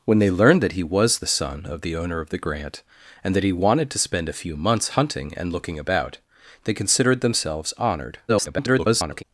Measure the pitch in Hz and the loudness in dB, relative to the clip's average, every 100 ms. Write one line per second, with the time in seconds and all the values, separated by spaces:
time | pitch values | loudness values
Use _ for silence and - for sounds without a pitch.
0 | - 110 101 92 117 180 92 87 80 95 | 4 4 4 6 6 6 2 -2 0 2
1 | 117 - - - 73 69 73 82 85 82 | 2 0 -2 -4 -4 -6 -10 -8 -4 -4
2 | 87 82 78 90 82 73 76 - _ _ | -4 -4 -6 -6 -4 -6 -8 -14 _ _
3 | - - 98 95 98 90 98 135 147 - | -20 -8 0 2 2 2 4 4 0 -2
4 | - 90 80 - 87 76 90 113 - - | -2 -2 -4 -6 -8 -2 0 0 0 0
5 | 147 - 73 - 87 85 - 78 73 92 | 0 -4 -8 -6 -4 -4 -6 -6 -2 -2
6 | 65 - _ _ - - - 107 101 - | -2 -10 _ _ -20 -8 -6 -4 0 2
7 | 123 127 123 113 82 78 78 - 117 82 | 4 2 0 -2 -4 -6 -8 -2 -2 -2
8 | 62 - - 104 - - 92 127 - 117 | -6 -12 0 0 0 -4 0 2 2 0
9 | 82 - - | -2 -8 -14